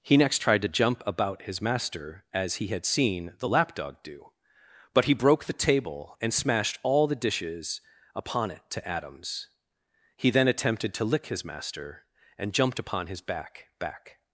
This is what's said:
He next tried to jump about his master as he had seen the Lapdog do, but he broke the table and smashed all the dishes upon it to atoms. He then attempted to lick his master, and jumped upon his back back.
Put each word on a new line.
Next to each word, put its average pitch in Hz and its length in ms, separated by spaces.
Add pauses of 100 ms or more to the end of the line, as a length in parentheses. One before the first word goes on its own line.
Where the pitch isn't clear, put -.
He 143 160
next 143 220
tried 107 240
to 104 40
jump 117 380
about 98 380
his 92 180
master 98 600 (100)
as 95 220
he 104 140
had 92 180
seen 90 540
the 127 80
Lapdog 92 540
do, 71 300 (600)
but 127 100
he 143 100
broke 135 300
the - 100
table 90 680
and 113 100
smashed 113 500
all 143 240
the 147 100
dishes 85 680 (340)
upon 107 340
it 76 200
to - 180
atoms. 73 600 (680)
He 131 140
then 131 180
attempted 113 460
to - 100
lick 123 240
his - 160
master, 73 600 (340)
and 101 160
jumped 131 260
upon 90 280
his 92 120
back - 480 (120)
back. - 420 (120)